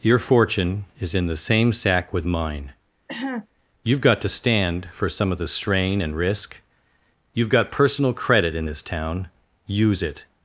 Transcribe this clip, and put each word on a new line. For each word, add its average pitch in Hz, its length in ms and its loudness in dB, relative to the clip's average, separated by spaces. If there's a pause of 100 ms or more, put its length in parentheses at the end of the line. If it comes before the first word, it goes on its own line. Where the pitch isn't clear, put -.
Your 117 140 4
fortune 104 680 2 (140)
is 87 140 -4
in 90 140 2
the 82 100 -2
same 113 340 2
sack 92 400 0
with 85 140 -2
mine. 78 460 -4 (1120)
You've 131 180 0
got 127 220 4
to 101 80 -2
stand 90 640 0
for - 140 -4
some 95 240 0
of 85 60 -2
the 85 100 -4
strain 95 540 0
and 78 160 -4
risk. 92 460 -4 (720)
You've 117 160 0
got 117 200 2
personal 139 440 2
credit 87 400 2
in 80 100 -4
this 78 180 -6
town. 85 480 -6 (380)
Use 101 380 2
it. 73 220 -8 (180)